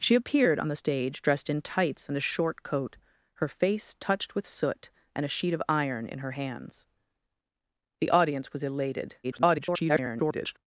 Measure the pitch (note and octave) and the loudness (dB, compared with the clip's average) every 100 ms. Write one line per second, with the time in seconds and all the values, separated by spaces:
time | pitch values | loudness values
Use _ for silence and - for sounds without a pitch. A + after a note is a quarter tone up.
0 | - A#3+ - C#4+ G#3+ D3 D#3 D3 - C#3 | 4 2 4 4 4 4 0 -2 -2 0
1 | B2+ D3 - C#3+ - D3 - - F3 - | -2 0 0 2 0 -2 -2 0 0 -2
2 | - C#3+ - - E3 - - C#3+ C3 - | -6 -4 -2 0 -2 -2 -4 -2 -2 -10
3 | _ _ _ _ D3 - F#3 G#3+ - - | _ _ _ _ -4 2 0 0 -6 -8
4 | - G3 - G3+ - - D3 - - _ | -2 0 0 -4 -6 -4 -2 -2 -12 _
5 | _ - D3 - F3+ E3 - D3+ C#3+ A#2+ | _ -6 -4 -2 -2 0 0 2 0 -4
6 | A#2 - C3 C3 C3+ A#2 - - _ _ | -6 -8 -8 -6 -6 -8 -12 -18 _ _
7 | _ _ _ _ _ _ _ _ _ _ | _ _ _ _ _ _ _ _ _ _
8 | - F3 E3 C#3 - C#3 C#3 C#3 C3+ C3 | 2 4 4 0 -6 -6 -4 -2 -2 -4
9 | - - B2+ - E3+ D#3 - F3 D#3+ D3 | -8 -6 -8 2 4 4 0 0 2 2
10 | B2 A#2 D#3 - - - | 0 0 0 -2 -6 -10